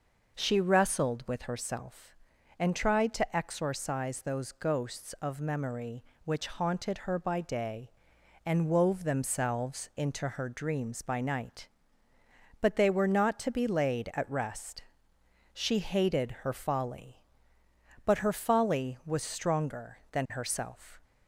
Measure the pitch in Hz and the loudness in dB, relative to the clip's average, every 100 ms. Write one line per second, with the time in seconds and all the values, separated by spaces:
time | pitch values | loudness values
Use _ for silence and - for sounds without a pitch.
0 | _ _ _ - - 202 180 190 196 - | _ _ _ -6 2 2 6 6 6 2
1 | 131 120 127 123 - 120 - 117 - - | 0 0 -4 -6 -4 -6 -4 -6 -8 -18
2 | - - - _ _ - 175 175 214 214 | -20 -20 -20 _ _ 0 0 2 4 4
3 | 226 - - 170 - - 151 139 - 135 | 2 0 0 0 -2 -4 -4 -4 -4 -2
4 | 131 127 - 135 131 - 160 147 123 - | -4 -4 -4 -4 -6 -4 0 0 -2 -10
5 | - - 147 143 151 151 135 120 120 120 | -14 -6 -6 -4 -4 -2 -2 -4 -6 -10
6 | - _ - 156 - - 175 180 - 190 | -14 _ -4 -4 -4 -2 -2 0 -2 -4
7 | - 180 180 175 165 123 113 110 123 _ | -2 -2 0 -4 -2 -4 -4 -6 -12 _
8 | _ _ _ - 165 165 160 170 180 190 | _ _ _ -10 0 2 4 4 4 2
9 | 160 135 131 - 123 120 127 - - - | 0 0 0 0 0 0 -4 -8 -12 -4
10 | 147 - 139 - 127 120 151 151 117 120 | -2 -2 -6 -4 -6 -4 -2 -2 -4 -6
11 | - 127 131 135 120 - - _ _ _ | -4 -2 0 -2 -4 -14 -20 _ _ _
12 | _ _ _ - - - 214 - 202 190 | _ _ _ -20 -20 0 2 6 4 6
13 | 190 196 214 - 269 240 240 170 139 120 | 4 4 4 2 -4 0 0 2 2 0
14 | 113 - 131 135 110 - - - - _ | -2 -4 -2 -2 -4 -6 -14 -16 -18 _
15 | _ _ _ _ _ - - 220 - 190 | _ _ _ _ _ -6 0 0 2 2
16 | 190 160 120 117 135 123 - 135 127 131 | 4 2 0 -2 -6 -4 -2 0 -2 -6
17 | 131 - _ _ _ _ _ _ _ - | -16 -20 _ _ _ _ _ _ _ -4
18 | - 202 208 - - 226 226 143 131 127 | 2 4 4 0 4 4 6 2 0 -6
19 | 160 156 - - 175 156 151 123 113 - | -2 -2 -2 -2 0 2 0 -4 -12 -18
20 | - 143 131 131 120 - 120 123 - - | -6 -4 -2 -4 -4 -4 -6 -10 -20 -20
21 | _ _ | _ _